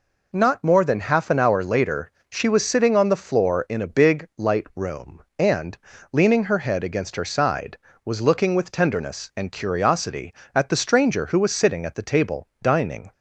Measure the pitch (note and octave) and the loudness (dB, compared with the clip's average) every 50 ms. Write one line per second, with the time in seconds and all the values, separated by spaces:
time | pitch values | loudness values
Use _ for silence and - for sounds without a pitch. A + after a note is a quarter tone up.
0 | _ _ _ _ _ _ - F#3 A3 B3 C4+ - - D#3+ E3+ F#3+ F#3+ D3 A#2 G#2 | _ _ _ _ _ _ -2 0 0 0 0 0 2 4 4 4 4 2 0 -2
1 | G2 G2 D3 E3 - - D#3+ C3+ B2 A#2+ G#2 F#2+ F#2 F2+ A2 C3+ C3 F2+ D#2 D2 | 0 0 0 -2 2 0 0 2 4 4 2 2 0 0 0 0 0 0 -2 -6
2 | - _ _ _ _ _ - - - A3+ G#3+ G#3+ - - - B3 A3+ A#3 A3 G3+ | -6 _ _ _ _ _ -8 -2 0 2 2 2 0 0 0 2 2 4 4 2
3 | G3+ G3+ G3 F#3 - - C#3 A#2 G2 F2+ F2+ F2+ - _ A2+ A2+ G2+ F2 - - | 2 2 0 -2 -2 0 2 2 2 2 0 -2 -2 _ -6 -6 -6 -2 4 4
4 | D3 D#3+ D#3+ D3+ E3 _ _ - G#2+ G#2+ G#2+ G#2+ - - _ F#2 F#2+ F#2 D#2 C#2 | 6 6 4 2 -6 _ _ -4 0 0 0 0 -2 -6 _ -6 -6 -6 -6 -8
5 | B1+ B1+ F#2 E2 _ _ _ - E3+ G#3 C#3+ E2+ D#2 E2+ - _ _ - - - | -12 -16 -20 -20 _ _ _ -2 0 0 0 0 -4 -10 -12 _ _ -20 -20 -20
6 | - _ - C#3+ F3+ G#3+ A#3 A#3 G#3 F#3 G#3 F#3 C3+ C3 G2+ F#2 F2+ F2+ F2+ G2+ | -18 _ 0 2 4 4 4 2 0 0 -2 -2 -2 -2 -2 -2 -4 -4 -4 -6
7 | F#2+ - - - F2 - - - D3 C3 D2+ - C2+ C#2 - _ _ _ _ _ | -6 -6 -6 -8 -8 -4 0 0 0 0 0 -4 -8 -12 -18 _ _ _ _ _
8 | _ A2+ A#2 G#2+ A2+ C#3+ E3 - G3 F#3 F3+ F3+ F3 - - - F3+ D#3 G#2+ F2+ | _ -8 -6 0 2 2 2 2 0 0 0 -2 -2 -4 -2 -2 0 0 0 -2
9 | D#2 C#2 C#2 - - - _ F#2+ G2 F2+ - - - G2 F2+ F2 G2 A#2 E3 E3 | -6 -6 -10 -12 -16 -12 _ -8 -8 -8 -8 -6 -4 -2 -2 2 2 2 2 0
10 | - - D2+ C#2+ B1 - _ - - _ _ C3+ C3+ _ E3 - - - - B3 | -4 -8 -8 -10 -12 -12 _ -20 -20 _ _ -2 0 _ -2 -4 0 2 2 2
11 | C#4+ B3+ - G2 D2+ - - F3+ G3+ G3+ - - - F#3+ - E2+ E2+ E2 - - | 2 2 0 -2 -4 0 0 0 0 0 0 2 0 0 0 -2 -8 -8 -8 -10
12 | G#2+ - C#3 D#3 D3+ - D#2 C2+ - _ _ _ - B2+ C#3 E3 C3 E2 C2 A1 | -6 0 0 0 0 0 -4 -10 -10 _ _ _ 0 0 2 2 -2 -4 -8 -12
13 | - F#2+ _ _ | -14 -20 _ _